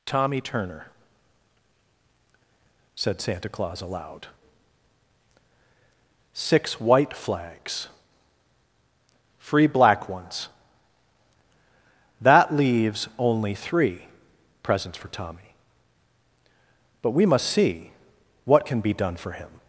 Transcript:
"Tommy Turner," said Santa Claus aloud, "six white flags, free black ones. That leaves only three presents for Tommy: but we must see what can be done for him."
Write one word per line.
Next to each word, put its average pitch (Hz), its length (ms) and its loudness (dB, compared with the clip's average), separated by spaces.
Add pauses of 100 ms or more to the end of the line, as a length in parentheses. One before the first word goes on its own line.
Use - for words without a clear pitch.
"Tommy 139 360 -2
Turner," 90 520 -8 (2000)
said - 260 -4
Santa 98 280 -6
Claus 87 320 -8
aloud, 82 460 -12 (2000)
"six - 480 0
white 131 340 4
flags, - 760 -10 (1500)
free 151 280 2
black 123 420 4
ones. 90 400 -12 (1700)
That 156 340 6
leaves 117 540 0 (100)
only 113 360 0
three 117 540 -2 (540)
presents 95 360 -2
for - 100 -16
Tommy: 85 460 -14 (1500)
but 120 80 0
we 160 160 2
must 135 200 2
see 92 460 -2 (520)
what 143 220 4
can 120 160 -2
be 101 120 0
done 90 240 -4
for 90 160 -10
him." - 360 -16